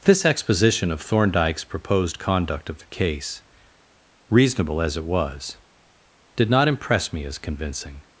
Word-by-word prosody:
This 195 -2 +6
exposition 110 - +3
of 80 -2 -4
Thorndyke's 85 -4 +1
proposed 95 -4 -2
conduct 95 -3 -2
of - - -14
the - - -21
case, 80 -6 -4 0.9
reasonable 105 - +3
as 80 -1 -2
it 80 - -5
was, 75 -5 -4 0.8
did 120 -2 +2
not 130 +4 +5
impress 125 -6 0
me 80 -3 -6
as 70 -1 -8
convincing. 75 -2 -8
90 Hz, 140 wpm, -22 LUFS, 80-110 Hz, 0.9 s, This